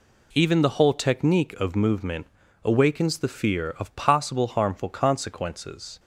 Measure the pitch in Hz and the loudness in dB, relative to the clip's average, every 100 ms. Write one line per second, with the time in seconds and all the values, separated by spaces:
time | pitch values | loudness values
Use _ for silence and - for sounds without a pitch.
0 | _ _ _ 143 165 165 147 - 147 135 | _ _ _ 0 2 4 2 4 4 4
1 | - 127 147 180 143 - 95 98 110 104 | 0 2 2 2 0 -4 -2 2 2 0
2 | 92 82 - _ _ _ - 113 143 147 | -4 -8 -10 _ _ _ 0 4 2 2
3 | 165 - 131 - 113 90 80 - 101 - | -4 -2 -6 -2 -2 0 -4 -8 -10 -2
4 | - 147 - 127 120 - 104 92 123 - | 0 0 0 -2 -2 0 0 -2 -8 0
5 | 135 135 - - 87 - - - - - | 0 0 -6 -8 -8 -8 -16 -16 -18 -20